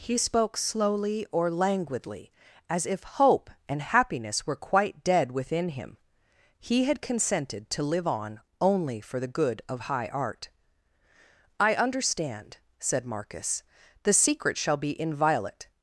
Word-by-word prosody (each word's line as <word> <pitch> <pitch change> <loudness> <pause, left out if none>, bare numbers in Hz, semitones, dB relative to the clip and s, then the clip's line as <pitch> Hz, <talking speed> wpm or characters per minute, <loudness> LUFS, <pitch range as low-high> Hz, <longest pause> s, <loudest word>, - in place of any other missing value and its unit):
He 240 0 -2
spoke 230 -2 +2
slowly 210 0 0
or 170 +2 +1
languidly, 180 -7 -2 0.4
as 170 +1 0
if 190 -2 -4
hope 275 -3 +4 0.2
and 140 +2 -4
happiness 155 - +1
were 150 - -2
quite 195 -2 +1
dead 175 -9 +3
within 160 +7 -2
him, 135 -7 -11 0.6
he 255 +1 +2
had 295 +2 0
consented 150 - -1
to 150 - -1
live 170 +4 -1
on 110 -7 -3 0.2
only 175 - +2
for 125 +4 -7
the 130 - -4
good 125 -3 -1
of 130 -2 -7
high - - -3
Art. - - -6 1.1
"I 210 +1 +5
understand," 185 - -1 0.2
said - - 0
Marcus. - - -4 0.4
"The 205 - +4
secret 300 +9 +5
shall 150 -3 +1
be 145 +1 -5
inviolate." 155 -1 0
170 Hz, 140 wpm, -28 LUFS, 140-205 Hz, 1.1 s, I